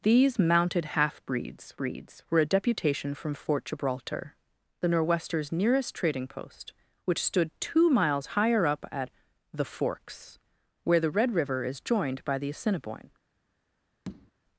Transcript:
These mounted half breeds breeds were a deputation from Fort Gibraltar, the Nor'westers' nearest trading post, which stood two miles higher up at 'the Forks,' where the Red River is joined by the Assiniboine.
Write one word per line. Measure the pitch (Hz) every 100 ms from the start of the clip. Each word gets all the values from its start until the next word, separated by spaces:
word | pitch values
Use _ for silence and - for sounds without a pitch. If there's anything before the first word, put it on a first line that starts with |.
These | 214 240 269 -
mounted | 165 170 175 180
half | 156 160 151 - -
breeds | 123 - - - -
breeds | 131 65 - - _
were | 165
a |
deputation | 156 190 240 226 156 143 147
from | 143 156
Fort | 143 - 147
Gibraltar, | - 143 135 127 - - 147 _ _ _ _ _
the | 175
Nor'westers' | 170 160 170 - 160 147
nearest | 165 214 269 254
trading | - 170 135 127
post, | - - - - _ _ _
which | - 170
stood | - 185 160 _
two | - 320 339
miles | 240 160 143 -
higher | - 226 226
up | 160 151 -
at | 139 131 _ _ _ _
'the | 143
Forks,' | 139 - 127 80 - - - - _ _ _ _
where | - 170
the | 156
Red | 175 247
River | 196 139 131
is | 120 139
joined | - 226 143 131
by | - 135
the | 143
Assiniboine. | 147 214 175 107 50 - _ _ _ _ _ _ _ _ _ - - - _ _